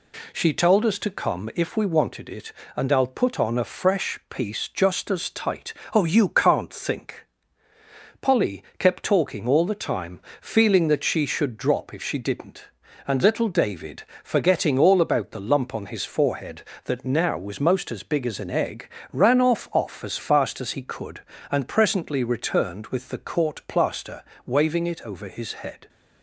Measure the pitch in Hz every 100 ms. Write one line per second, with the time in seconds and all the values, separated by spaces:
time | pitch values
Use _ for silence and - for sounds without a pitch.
0 | _ - - - 170 - 175 202 226 -
1 | 202 - - 90 107 - 170 - 208 160
2 | 110 - 104 104 - - - - 135 131
3 | 131 - 254 - 113 120 120 - 185 190
4 | - - _ - 104 107 - - 190 -
5 | - 185 - - - - - - - 214
6 | 170 196 202 - 185 143 87 - - 87
7 | - - _ _ _ _ _ _ _ -
8 | - _ - 254 127 98 - _ 185 180
9 | - 196 143 107 113 147 175 208 - 104
10 | 87 90 - - - 226 220 190 160 147
11 | - 165 143 - 139 110 135 110 - 101
12 | - 139 123 123 101 - - _ _ -
13 | - 135 180 220 226 170 107 85 80 65
14 | - - - 151 143 180 156 131 170 190
15 | 151 131 98 101 101 143 123 113 101 107
16 | - - 143 87 92 80 - - - 123
17 | 127 143 175 85 98 98 147 190 - 107
18 | - 147 123 104 92 131 107 117 - -
19 | - 127 208 254 254 240 - 147 - -
20 | 107 - - 147 135 - 123 - 127 -
21 | 101 - - - - 143 135 - 220 190
22 | 160 139 117 117 - 185 101 92 107 127
23 | - - - - 160 - - 175 147 -
24 | - 87 - - - 131 156 165 170 165
25 | 113 92 101 - 113 - - - - _
26 | _ _